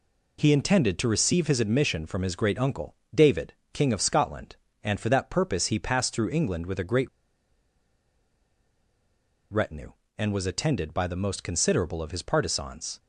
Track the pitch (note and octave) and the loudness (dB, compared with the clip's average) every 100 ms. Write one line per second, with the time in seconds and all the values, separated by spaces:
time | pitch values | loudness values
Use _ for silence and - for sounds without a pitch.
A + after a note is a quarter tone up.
0 | _ _ _ - D3 D3 - G3 A2+ F2 | _ _ _ 0 4 4 4 4 4 2
1 | A#2+ G#2 - F3+ D#3 B2 G#2 B2 D3 - | 0 2 2 2 2 0 2 2 0 -2
2 | D#2 F#2+ F#2+ E2+ G#2+ F#2+ C3+ G2+ C#2+ _ | -6 -4 -4 0 0 0 -2 -4 -10 _
3 | _ - D3+ E2+ C2+ _ _ - C#3+ G#2 | _ 6 6 6 -6 _ _ -2 0 2
4 | - D#3 F2+ C#2+ - - _ _ G#2 G2+ | 2 2 0 -6 -14 -20 _ _ -4 -2
5 | A2 C3 - F3 F#3 F2+ - G#2+ - B2+ | 2 2 2 -2 0 -2 0 -2 0 -2
6 | - - G#2+ D#3 C3+ E2+ E2+ F#2+ F2+ B2 | -2 -2 -2 0 -2 -2 -4 -6 -2 -2
7 | C3 _ _ _ _ _ _ _ _ _ | -2 _ _ _ _ _ _ _ _ _
8 | _ _ _ _ _ _ _ _ _ _ | _ _ _ _ _ _ _ _ _ _
9 | _ _ _ _ _ G#2 - D2+ - _ | _ _ _ _ _ -2 -2 -6 -14 _
10 | _ - G#2+ G2+ F#2 - D#3+ A#2 D#2 F#2 | _ -4 -2 0 -2 -2 0 0 -2 -2
11 | F2+ F2+ G2+ - - F2 - D#3+ E2 D#2+ | -2 -2 -2 -4 -6 -2 2 2 0 -4
12 | D#2+ F2+ - D#3 - - C#2 - - - | -6 -8 -2 -2 0 -6 -8 -12 -14 -14